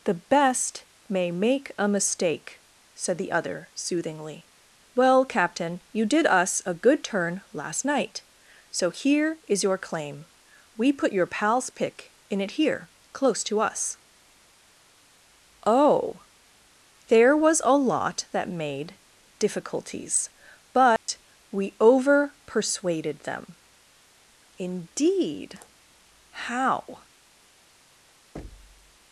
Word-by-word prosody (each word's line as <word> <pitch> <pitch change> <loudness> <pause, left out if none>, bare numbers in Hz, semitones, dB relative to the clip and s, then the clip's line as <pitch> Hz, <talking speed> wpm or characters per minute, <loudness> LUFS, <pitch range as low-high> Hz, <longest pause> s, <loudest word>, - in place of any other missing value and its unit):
"The 210 - +1
best 260 +8 +2 0.2
may 185 -5 -1
make 245 +10 -1
a 205 +1 +1
mistake," 200 -1 -1 0.3
said - - -3
the - - -6
other - - -4
soothingly. 160 -2 -7 0.5
"Well, 260 +1 +6
captain, 175 -4 -2
you 220 +1 -1
did 300 +7 +3
us 185 -7 +4
a 180 - -3
good 250 - +3
turn 180 - -3
last - - -4
night, 285 0 -2 0.5
so 180 -2 0
here 300 - +1
is 200 -2 +2
your 190 -2 +1
claim. 150 -3 -9 0.5
We 255 +6 +3
put 290 -2 -2
your 180 -3 +2
pal's 220 +8 0
pick - - -8 0.2
in 200 -2 -2
it 195 - -6
here 310 - -1 0.2
close 255 -7 +1
to 210 -1 -1
us. 220 - -1 1.7
Oh! 445 - +3 0.8
there 240 +5 +7
was 315 +1 +4
a 265 +4 +6
lot 250 -6 -1
that - - -3
made 150 -1 -8 0.4
difficulties, - - -2 0.5
but 250 -3 +4 0.3
we 195 -1 -5
over 285 +5 +6
persuaded 175 - -3
them." - - -10 1.0
"Indeed! 190 - -2 0.7
How?" 255 +1 -3
220 Hz, 105 wpm, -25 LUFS, 180-275 Hz, 1.7 s, there